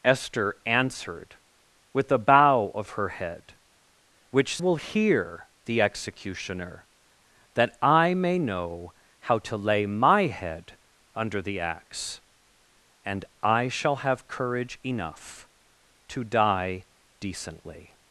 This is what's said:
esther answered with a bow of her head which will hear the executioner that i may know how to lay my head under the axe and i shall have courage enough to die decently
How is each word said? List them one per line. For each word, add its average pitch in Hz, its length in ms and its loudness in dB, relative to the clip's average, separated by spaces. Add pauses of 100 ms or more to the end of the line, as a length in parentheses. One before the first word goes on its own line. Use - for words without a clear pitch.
esther 120 600 2
answered 117 680 -2 (580)
with 135 180 0
a 135 60 4
bow 135 560 6
of 101 180 -8
her 101 180 -2
head - 440 -10 (760)
which 135 280 0
will 175 200 0
hear 139 760 -2 (160)
the 117 160 0
executioner 90 1040 -4 (680)
that 120 260 2
i 165 340 6
may 180 240 0
know 90 540 -4 (280)
how 117 180 2
to - 180 -6
lay 104 300 2
my 147 400 4
head 85 500 -8 (380)
under 104 260 -4
the 95 200 -6
axe - 600 -8 (840)
and 98 200 -6 (180)
i 113 260 2
shall 143 280 -2
have 135 300 -4
courage 123 560 -6
enough 104 680 -8 (600)
to 127 160 -8
die 95 600 0 (360)
decently 85 760 -12 (140)